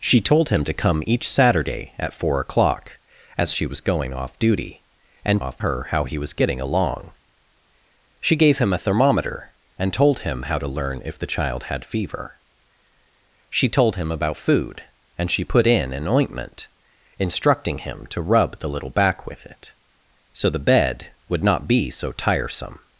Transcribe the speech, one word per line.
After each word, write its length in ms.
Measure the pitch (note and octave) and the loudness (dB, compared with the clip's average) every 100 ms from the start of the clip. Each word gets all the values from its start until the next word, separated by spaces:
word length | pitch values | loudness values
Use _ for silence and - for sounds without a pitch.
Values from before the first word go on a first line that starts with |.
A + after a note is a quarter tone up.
She 160 | - A#2 | 4 2
told 300 | - D#3 D#3 | 4 2 4
him 140 | F2+ | 2
to 100 | D2 | 0
come 300 | - G2+ D#2 | 0 2 2
each 240 | C#2+ A#2+ - | 0 0 2
Saturday 640 | - B2 F2+ C#2+ A1+ - - | 4 4 4 -2 -6 -10 -8
at 140 | E2 | -8
four 280 | - D#2+ C#2 | -2 0 0
o'clock, 560 | - - F#2 - - - _ _ - - | 0 2 2 0 -8 -20 _ _ -10 -2
as 160 | F#2 | 0
she 140 | - D2 | 2 0
was 140 | C2 | -2
going 320 | - E2+ C2+ | -2 -2 -2
off 260 | C2 C2 - | -6 -8 0
duty, 440 | A2 G#2 F#2+ - _ _ _ _ | 2 2 -2 -14 _ _ _ _
and 160 | - B2+ | -2 0
off 260 | - - | -2 -4
her 320 | F2+ B1+ C2 | -4 -2 -2
how 160 | D#2 | -2
he 120 | C2+ D2+ | -2 -4
was 160 | C#2+ | -4
getting 280 | - B2+ B1+ | -2 -2 -2
along. 500 | C2 F2 E2 - - - _ _ _ _ _ _ _ _ _ _ | -2 0 0 -4 -12 -20 _ _ _ _ _ _ _ _ _ _
She 160 | - D3+ | -2 4
gave 220 | D#3 C#3 | 4 4
him 140 | A2+ | 2
a 60 | F2+ | 2
thermometer, 760 | - G#2 C#3 G2+ - B1 - _ _ - | 0 4 4 2 -2 -8 -14 _ _ -4
and 160 | F#2+ | -2
told 280 | G2+ C#3+ C3+ | 2 2 2
him 220 | E2 B1+ | -4 -6
how 160 | B1+ D2+ | -4 -4
to 100 | C#2+ | -2
learn 340 | C#2 C#2 C2 | -4 -4 -4
if 140 | - - | -8 -8
the 80 | - | -6
child 380 | - C#2+ B1+ | -4 -2 -4
had 200 | - C#2 | -6 -8
fever. 540 | - A2 F#2+ - B1+ - _ _ _ _ _ _ _ _ _ _ _ | -4 -6 -4 -8 -12 -16 _ _ _ _ _ _ _ _ _ _ _
She 180 | - A#2+ | 0 2
told 300 | - A#2 G2 | 4 2 2
him 160 | D#2+ | -4
about 240 | D#2+ D#2 D2 | -2 -2 -2
food, 460 | - C3 A#1+ G#1+ - _ _ - | 2 2 0 -10 -20 _ _ -6
and 100 | F2 | -2
she 140 | - | -2
put 240 | F2 B2 A2 | 2 2 4
in 260 | A#2+ C2 | 2 0
an 140 | C2+ D#2+ | -4 0
ointment, 600 | B2+ C#3 B1+ A1+ - - _ _ _ _ - | 0 0 -6 -10 -12 -14 _ _ _ _ -4
instructing 600 | F#2 - D3 C3+ - C#2 | -2 2 2 2 -2 -6
him 280 | - G#1 A1 | -8 -12 -10
to 100 | - | -8
rub 380 | D#2+ A2+ D#2+ - | 2 2 2 -2
the 100 | D2+ | -6
little 220 | C#2+ C2 | -6 -4
back 360 | E2 G2 - - | 2 2 0 -10
with 180 | C#2+ | -14
it, 280 | - - - _ _ _ _ _ _ | -16 -18 -18 _ _ _ _ _ _
so 180 | - F#2+ | 0 0
the 120 | D2+ | 0
bed 460 | C#2+ B2+ C2+ A#1+ - _ _ | 2 4 2 -4 -12 _ _
would 160 | E2+ | 0
not 240 | G2+ F2 D2 | 2 2 2
be 240 | B2 C2+ | 0 2
so 220 | - C2+ | -2 -2
tiresome. 680 | - - E2 A1+ - G1+ - _ | -2 0 0 0 -4 -4 -14 _